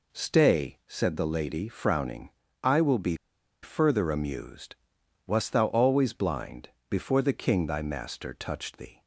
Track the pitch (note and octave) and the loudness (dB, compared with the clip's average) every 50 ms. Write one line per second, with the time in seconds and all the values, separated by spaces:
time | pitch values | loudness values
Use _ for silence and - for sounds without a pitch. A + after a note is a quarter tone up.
0 | _ _ _ - - - - D#3+ D3+ C3 F2+ D#2 C#2 B1 - _ _ _ - - | _ _ _ -12 -10 2 4 6 6 6 4 4 0 -6 -10 _ _ _ -4 0
1 | - F2+ D#2+ D#2 E2+ D#2 D#2 D#2+ D#2 C2 C2+ D#2 G2 A#2+ - - - A2 E2+ D2+ | 0 0 0 0 -2 -2 0 -2 -2 -2 -4 -6 -6 -6 -10 -4 0 0 0 0
2 | C#2 B1 A1+ A#1 A#1+ - _ _ _ _ _ _ - B2+ C#3 D#3 E3 C#3+ C3 G#2 | -2 -4 -6 -10 -12 -16 _ _ _ _ _ _ 0 2 4 4 4 2 2 0
3 | F2 F#2 E2 - _ _ _ _ _ _ _ _ - - - - D#3 D3+ B2+ A2 | 0 -2 -2 -2 _ _ _ _ _ _ _ _ -20 -10 0 2 2 4 4 2
4 | F2+ D#2 D2+ D2+ D2 C#2+ C2+ A#1+ A1+ B1 - - - - - _ _ _ _ _ | 2 2 2 0 0 -2 -2 -6 -8 -10 -14 -16 -18 -18 -18 _ _ _ _ _
5 | _ _ _ _ _ - G2+ A2 - - - A#2+ A2 - - A2+ B2 C3+ C3 C#3 | _ _ _ _ _ -2 -2 -2 -2 0 0 2 2 2 4 4 4 4 4 2
6 | C3+ A#2 - _ G2 F2 D2+ B1+ G#1+ G#1+ B1 B1 - - _ _ _ _ G2+ F#2 | 2 0 0 _ 0 0 0 -2 -6 -10 -12 -16 -16 -18 _ _ _ _ -4 -4
7 | - - C3 C3+ B2+ C3+ A#2+ - - - A2 F2+ E2 D2+ D#2 D2 D#2 D2+ D2 B1+ | 0 2 0 2 2 2 -2 0 0 0 2 2 2 0 -2 -4 -2 -4 -6 -6
8 | A#1 A#1 - - - C#2 B1+ _ - - D2+ - - - - - B1+ - - _ | -8 -10 -12 -10 -10 -10 -10 _ -6 -6 -6 -6 -8 -14 -12 -14 -16 -16 -16 _
9 | _ | _